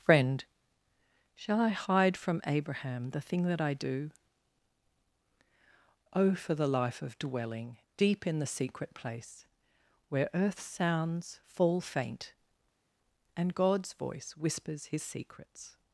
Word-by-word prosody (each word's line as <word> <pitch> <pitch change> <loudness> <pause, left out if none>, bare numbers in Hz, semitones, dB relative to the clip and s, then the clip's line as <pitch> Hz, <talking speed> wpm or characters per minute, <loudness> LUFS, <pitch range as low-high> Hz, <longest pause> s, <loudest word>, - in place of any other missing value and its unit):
friend," 135 -5 +7 0.9
shall 210 +2 +1
I 230 - +5
hide 190 -2 +4
from 175 -2 -1
Abraham 135 -4 -2
the 145 - -3
thing 180 +4 -1
that 175 -2 +1
I 145 -2 +1
do?" 135 +2 -3 2.0
Oh 190 0 +5
for 170 -2 -2
the 150 -1 +2
life 125 -3 +1
of 120 -1 -9
dwelling 120 -4 -5 0.2
deep 200 0 +4
in 165 -3 0
the 145 - -1
secret 130 -1 -4
place, 115 -2 -10 0.6
where 140 +1 +1
earth's 190 +2 +1
sounds 170 -1 -1
fall 180 0 +3
faint, 135 -7 -5 1.0
and 175 +1 0
God's 185 +1 +3
voice 145 -5 -8
whispers 155 -1 -3
His 155 0 -4
secrets - - -11
155 Hz, 125 wpm, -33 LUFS, 135-180 Hz, 2.0 s, friend